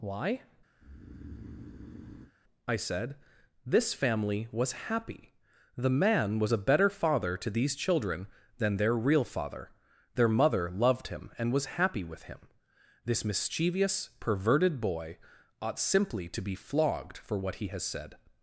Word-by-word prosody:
Why," 170 - -3 2.3
I - - +2
said," - - -4 0.5
this 235 -1 +4
family 110 -4 0
was 125 +3 -2
happy; 225 0 -5 0.4
the 130 +1 +1
man 135 - +3
was 110 +1 +1
a 105 -4 0
better 195 +9 +6
father 150 - 0
to 115 - -4
these 125 +6 0
children 105 - -1 0.3
than 105 -3 +1
their 110 +4 +3
real 135 +4 +4
father,... - - -7 0.4
their 120 -2 +4
mother 110 - +3
loved 120 +8 +2
him - - -10
and 115 0 0
was 140 +5 -1
happy 180 - +2
with 80 -1 -12
him.... - - -15 0.6
This 115 -2 0
mischievous, 180 - +1
perverted 125 - +2
boy 80 -7 -4 0.4
ought - - -5
simply 195 - +2
to - - -5
be 95 0 -4
flogged 150 +10 -1
for 105 -3 -4
what 95 +2 -5
he 100 - -3
has 95 -2 -4
said. - - -6
120 Hz, 140 wpm, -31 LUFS, 100-155 Hz, 2.3 s, better